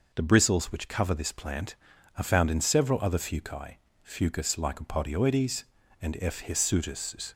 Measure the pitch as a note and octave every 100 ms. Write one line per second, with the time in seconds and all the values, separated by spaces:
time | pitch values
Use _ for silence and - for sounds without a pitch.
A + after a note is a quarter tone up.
0 | _ - D#2+ A2 - F2+ - - - -
1 | F#2+ E2 - - - C#2 F#2 - - -
2 | - - - F2+ E2 D#2+ - D3+ C3 C3
3 | G2+ F2 - D#2 - D2 D2 - _ _
4 | - - F2 - - - D#2 - D#2+ D#2+
5 | C#2 D#2 C3+ C3+ C3 - - _ _ _
6 | E2 - F2 - - E2+ - F#2 D2+ C2+
7 | - - -